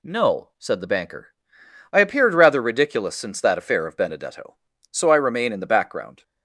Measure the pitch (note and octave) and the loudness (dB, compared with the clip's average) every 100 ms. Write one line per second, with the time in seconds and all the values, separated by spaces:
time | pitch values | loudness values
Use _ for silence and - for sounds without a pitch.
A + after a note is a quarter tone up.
0 | D3+ G#3+ D#3+ D#2+ _ _ - G2+ F#2 G2 | -10 -2 0 -2 _ _ -6 -6 -2 -4
1 | E2+ D2+ - _ _ _ - - - F#3+ | -4 -14 -20 _ _ _ -20 -20 -2 0
2 | G3+ C#4 B3 E3+ D#3+ C#3 A#2 A#2 D3 A#2+ | 2 2 2 8 6 6 -2 0 0 -2
3 | F#2+ - G#2+ G2 G#2+ F2+ - G2 D#2+ - | -6 -8 -10 -2 0 0 -2 -4 -4 -4
4 | F2+ D#2 C#2 - - _ _ _ _ - | -4 -4 -12 -14 -20 _ _ _ _ -2
5 | E3+ D3+ C3+ A#2+ A#2+ G2+ F#2 A2 F2+ D2+ | 2 2 2 -2 -4 -6 0 0 0 -10
6 | A1 C2+ _ _ | -14 -20 _ _